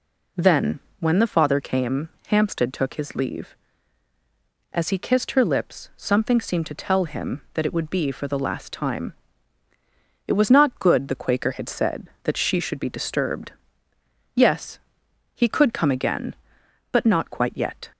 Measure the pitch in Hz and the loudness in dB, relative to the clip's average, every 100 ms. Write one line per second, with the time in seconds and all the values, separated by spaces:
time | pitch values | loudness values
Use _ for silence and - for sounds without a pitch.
0 | _ _ _ - 175 151 73 - _ _ | _ _ _ 2 4 4 2 -4 _ _
1 | 160 175 226 - 147 143 - 131 123 135 | 0 2 2 4 4 2 0 -2 0 -2
2 | 160 _ - 214 208 - 123 - 135 - | -6 _ 0 0 2 0 -4 0 -4 -4
3 | 147 - 135 - - _ _ _ _ _ | -6 -4 -4 -6 -12 _ _ _ _ _
4 | _ _ _ _ _ _ _ - 165 190 | _ _ _ _ _ _ _ -6 -2 -4
5 | - 254 - - 202 131 - - - - | 0 0 2 2 2 0 -2 -14 -20 -16
6 | - 208 214 240 - 170 160 - - 190 | 0 0 2 0 0 -4 -2 -8 0 0
7 | 170 104 80 143 - - 156 170 160 185 | 0 -4 -6 -6 -6 -4 -2 -2 -2 -2
8 | 143 - 143 139 120 95 - - 139 95 | -2 -4 -4 -2 -4 -6 -10 -6 -4 -4
9 | 82 - _ _ _ _ _ _ _ _ | -8 -10 _ _ _ _ _ _ _ _
10 | _ _ - 196 208 269 294 - 185 139 | _ _ -4 0 6 6 6 2 4 4
11 | 139 - - 127 135 - 117 - 104 - | 0 -4 -2 -2 -2 -4 -10 -2 -2 -2
12 | - _ - - - 175 - 143 131 139 | -12 _ -6 -4 -2 -2 -2 -6 -6 -6
13 | - - 131 69 - - _ _ _ _ | -4 -4 -2 -6 -8 -18 _ _ _ _
14 | _ _ _ - 226 165 - - _ _ | _ _ _ 4 4 4 -8 -20 _ _
15 | _ _ _ _ 233 - 277 - 151 131 | _ _ _ _ 0 4 2 4 0 2
16 | 113 67 - - _ _ _ _ _ 240 | 0 -2 -6 -12 _ _ _ _ _ 2
17 | 226 170 - - 123 - 113 - - | 4 2 -2 -4 -4 -2 -6 -6 -20